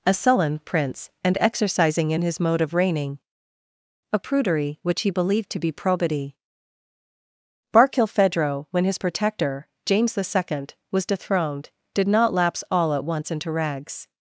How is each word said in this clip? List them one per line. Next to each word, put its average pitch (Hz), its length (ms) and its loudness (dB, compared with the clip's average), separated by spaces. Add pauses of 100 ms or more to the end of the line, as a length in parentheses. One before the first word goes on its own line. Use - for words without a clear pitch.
a 196 100 4
sullen 165 480 2
prince, - 460 -2 (120)
and 180 180 2
exercising 170 720 2
in 160 120 0
his 170 180 -2
mode 165 220 2
of 156 120 -2
reigning 156 440 0 (920)
a 208 80 0
prudery 160 640 0
which 175 200 -2
he 202 100 0
believed 196 360 0
to 170 120 -6
be 165 100 0
probity. 160 680 -2 (1400)
Barkilphedro, 190 1000 2
when 180 120 0
his 190 140 0
protector, 170 720 -4 (180)
James 220 280 2
the 196 100 -2
Second., 151 520 -4 (160)
was 190 140 0
dethroned, 165 680 -2 (220)
did 196 140 2
not 214 240 4
lapse 175 400 0
all 170 220 2
at 143 100 -2
once 156 260 -6
into 160 220 -4
rags. 151 560 -6 (200)